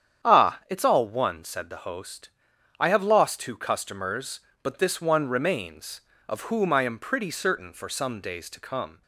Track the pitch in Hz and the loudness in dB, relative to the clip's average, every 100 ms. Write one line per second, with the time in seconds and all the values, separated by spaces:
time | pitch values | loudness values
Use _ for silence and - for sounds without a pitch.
0 | _ _ 240 180 95 - _ 190 262 170 | _ _ 6 8 8 0 _ 0 4 4
1 | 107 117 117 82 80 92 85 85 98 87 | 2 0 -2 -2 -10 -10 -10 -10 -10 -10
2 | - - - _ _ _ _ _ 160 202 | -12 -18 -20 _ _ _ _ _ 0 2
3 | 196 214 151 - - 110 - 107 - 98 | 4 6 4 0 -10 -8 -2 -2 -4 -6
4 | 92 110 131 - _ _ 135 - 185 - | -4 -4 -8 -14 _ _ -8 0 -2 0
5 | 165 156 139 123 160 151 85 78 - - | 2 2 2 0 0 -2 -6 -14 -16 -16
6 | _ _ - 110 - 226 185 139 127 113 | _ _ -8 -8 -2 0 2 2 2 -4
7 | - 269 196 - 190 180 87 85 98 - | -4 -4 -4 -4 -2 -2 -8 -12 -10 -6
8 | 135 110 95 87 - - - 131 85 80 | -6 -6 -8 -10 -12 -18 -10 -8 -8 -12